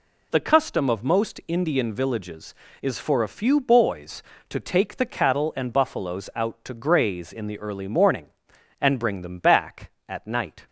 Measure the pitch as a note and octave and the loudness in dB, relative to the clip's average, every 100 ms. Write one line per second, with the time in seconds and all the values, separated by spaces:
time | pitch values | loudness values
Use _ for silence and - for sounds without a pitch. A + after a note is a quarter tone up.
0 | _ _ _ D#3+ - D#4 - E3 C#3 A2 | _ _ _ -2 4 4 4 -2 0 0
1 | B2 F#3 A3 - - E3+ F3 C3+ A#2 G#2 | 2 0 0 -8 -4 -2 0 0 -2 -2
2 | C3+ A#2 F2+ D#2+ - - - - C#3 A#2+ | -2 -2 -6 -12 -16 -20 -20 -8 -6 -6
3 | - C3+ A2 - A3+ C#4+ A#3+ A#3+ D3+ D#2+ | -2 0 0 -2 0 0 4 4 4 -2
4 | D2 - - - _ C3 - F3+ G3+ - | -12 -18 -18 -20 _ -8 0 0 0 -2
5 | A#3+ - D3 C3 D3+ - B2+ C3+ C3 A#2+ | -6 2 2 2 -2 -4 0 0 0 -2
6 | F#2 F#2 - A2+ A2+ - - A#2 C3 E3+ | -6 -6 -8 -6 -6 -6 -14 -8 0 2
7 | A2+ F2+ E2+ G#2+ G#2+ G#2 G#2+ G2 G2 B2+ | 2 -2 -10 -8 -6 -6 -6 -6 -4 2
8 | G3 G#2+ D2 _ _ _ _ _ C#3 C3+ | 2 2 -8 _ _ _ _ _ 0 2
9 | A#2 G2 F2+ F2+ E3 C3 E2 - - _ | -2 -2 -8 0 4 4 2 -16 -20 _
10 | - F#2 - A#2+ F2 - - | -12 -12 -6 -4 -6 -12 -20